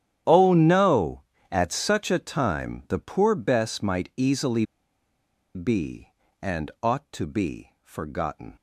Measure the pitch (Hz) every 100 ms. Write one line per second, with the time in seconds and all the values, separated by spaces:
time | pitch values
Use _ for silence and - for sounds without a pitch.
0 | _ _ - 170 185 175 160 185 196 131
1 | 76 65 _ _ _ 90 87 - - 208
2 | - 180 - - 117 73 64 60 - 90
3 | - - 214 190 104 120 110 - 101 92
4 | - - 131 135 139 117 110 _ _ _
5 | _ _ _ _ _ 92 87 107 69 58
6 | - _ _ _ 98 85 73 - 113 131
7 | _ - 82 107 87 55 - _ _ -
8 | 78 78 78 - 57 -